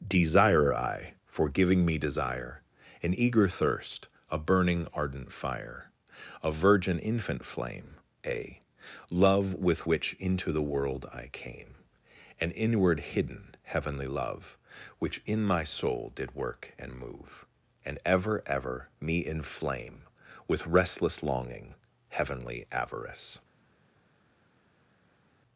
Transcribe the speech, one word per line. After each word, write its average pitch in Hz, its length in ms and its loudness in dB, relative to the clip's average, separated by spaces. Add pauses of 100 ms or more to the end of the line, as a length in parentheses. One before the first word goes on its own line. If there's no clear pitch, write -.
DESIRE 87 680 6
I 55 400 -4 (140)
FOR 80 200 0
giving 90 380 4
me 80 140 2
desire, 65 640 -4 (400)
An 87 160 0
eager 120 320 4
thirst, - 600 -2 (200)
a 80 80 -2
burning 85 560 2
ardent 69 400 -4
fire, 57 580 -8 (520)
A 78 80 2
virgin 90 480 6
infant 107 440 -2
flame, - 520 -8 (280)
A 60 380 -6 (480)
Love 95 460 4
with 87 320 0
which 82 300 0
into 92 360 -2
the 76 120 0
world 69 500 -2
I 62 180 -12
came, - 460 -14 (640)
An 85 100 0
inward 98 500 4
hidden - 600 -4
heavenly 71 460 -4
love, 60 480 -6 (420)
Which - 280 -4
in 107 180 0
my 87 180 2
soul 60 500 -2
did 65 220 -8
work 62 420 -8
and 64 220 -12
move, - 480 -14 (380)
And 71 200 -8
ever 95 420 2
ever 65 420 -4 (120)
me 82 240 0
inflame 71 760 -6 (460)
With 80 180 0
restless 85 560 4
longing, 62 520 -4 (340)
heavenly 60 640 -4
avarice. - 680 -6 (2250)